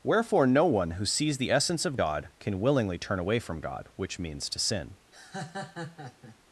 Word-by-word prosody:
Wherefore 225 - +4
no 135 +4 +6
one 90 -5 +2
who 95 +5 -6
sees 145 +9 +2
the 125 -2 -1
Essence 165 +3 +3
of 145 -8 -3
God 75 - -1
can 100 -3 -4
willingly 115 -8 +2
turn 100 - -3
away 105 +6 0
from 85 -7 -9
God, - - -9
which 95 +2 -6
means 75 -6 -6
to - - -5
sin. - - -1
105 Hz, 175 wpm, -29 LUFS, 90-140 Hz, -, no